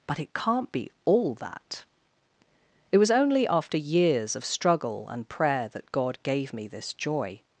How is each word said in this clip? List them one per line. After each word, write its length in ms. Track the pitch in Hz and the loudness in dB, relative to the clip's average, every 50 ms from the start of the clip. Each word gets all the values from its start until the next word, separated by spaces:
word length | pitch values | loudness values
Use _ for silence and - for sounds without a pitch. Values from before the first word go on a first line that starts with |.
| _ | _
But 120 | - 143 - | -4 -4 -4
it 140 | 151 - _ | -4 -6 _
can't 380 | - - 226 233 254 247 - | -2 0 0 0 0 -2 -4
be 200 | - 131 - - _ _ _ | -6 -6 -6 -6 _ _ _
all 300 | 156 185 240 233 147 113 | 4 4 4 4 0 -4
that. 480 | - - 92 - - _ _ - - - _ _ _ _ _ _ _ _ _ _ _ _ _ _ _ _ _ _ _ _ _ | -6 -10 -12 -12 -14 _ _ -14 -14 -14 _ _ _ _ _ _ _ _ _ _ _ _ _ _ _ _ _ _ _ _ _
It 60 | - | 4
was 140 | 196 214 208 | 4 6 6
only 360 | 226 254 285 285 277 269 247 | 4 4 4 4 4 2 2
after 300 | - - - - - - | 2 2 0 0 0 -4
years 580 | 160 147 147 160 175 175 170 143 120 110 107 - | -4 -2 2 2 4 4 4 4 2 -2 -4 -6
of 80 | 117 - | -8 -6
struggle 640 | - - - - 180 170 156 - 120 107 101 107 104 | -6 -6 0 2 2 2 2 0 -4 -6 -6 -8 -8
and 200 | 117 120 117 _ | -8 -8 -8 _
prayer 400 | - - 160 147 139 131 117 110 | -2 0 0 2 2 0 -4 -6
that 220 | _ 104 - _ | _ -12 -12 _
God 260 | - 143 127 127 123 - _ | -2 0 0 0 -4 -4 _
gave 300 | 143 135 139 139 127 - | -2 -2 -2 -2 -4 -8
me 140 | 110 107 | -10 -10
this 260 | 101 - 101 - - - | -10 -10 -12 -10 -12 -10
joy. 480 | - - 151 151 147 113 95 98 - _ _ _ _ | -8 -6 -4 -2 -2 -4 -6 -8 -14 _ _ _ _